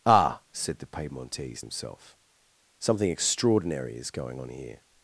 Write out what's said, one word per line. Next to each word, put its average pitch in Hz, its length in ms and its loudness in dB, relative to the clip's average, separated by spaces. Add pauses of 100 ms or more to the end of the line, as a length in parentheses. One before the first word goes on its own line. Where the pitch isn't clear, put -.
"Ah!" 98 360 8 (100)
said - 280 -6
the - 80 -12
Piedmontese 65 720 -8
himself. - 560 -12 (640)
"Something 104 320 2
extraordinary 80 840 0
is 60 160 -12
going 65 300 -8
on 64 100 -10
here!" 62 360 -14 (180)